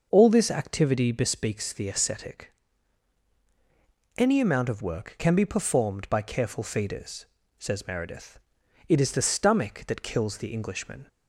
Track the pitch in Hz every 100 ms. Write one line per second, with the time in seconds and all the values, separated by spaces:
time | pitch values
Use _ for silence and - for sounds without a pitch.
0 | _ 185 226 233 208 - - - 147 127
1 | 120 117 127 - 113 104 - - 101 -
2 | - 107 - - - _ _ _ _ _
3 | _ _ _ _ _ _ _ _ _ _
4 | _ - 254 277 226 131 123 107 101 80
5 | - - 170 175 202 214 - 135 107 98
6 | - 110 101 - 117 - - 113 101 -
7 | - - - _ _ _ - 98 - 90
8 | 85 - - - _ _ _ _ _ 151
9 | 135 - - - 202 220 107 - - 117
10 | - 127 107 - 107 113 104 95 - 101
11 | - _